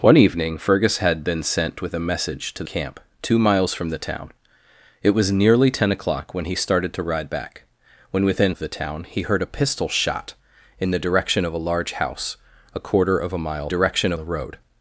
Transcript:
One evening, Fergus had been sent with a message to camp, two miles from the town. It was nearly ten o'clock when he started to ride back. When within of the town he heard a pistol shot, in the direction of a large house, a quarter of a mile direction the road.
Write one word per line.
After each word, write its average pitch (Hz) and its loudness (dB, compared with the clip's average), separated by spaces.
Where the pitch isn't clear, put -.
One 139 8
evening, 82 4
Fergus 101 2
had 85 0
been 82 -2
sent - -2
with - -6
a 85 -4
message 82 -4
to - -8
camp, - -8
two 117 2
miles 101 2
from 82 -4
the 78 -6
town. - -8
It 104 6
was 101 2
nearly 113 6
ten 107 0
o'clock 78 -4
when 87 -6
he 87 -4
started 90 -2
to - -6
ride 80 -4
back. - -10
When 95 2
within 95 2
of 90 -4
the 78 -6
town 76 -8
he - -4
heard 92 0
a - -6
pistol - -2
shot, - -4
in 92 0
the 90 0
direction 92 0
of 80 -6
a 82 -4
large 85 -2
house, - -6
a - -6
quarter 95 2
of 87 -4
a 92 -4
mile 76 -4
direction 90 0
the 80 -6
road. 85 -6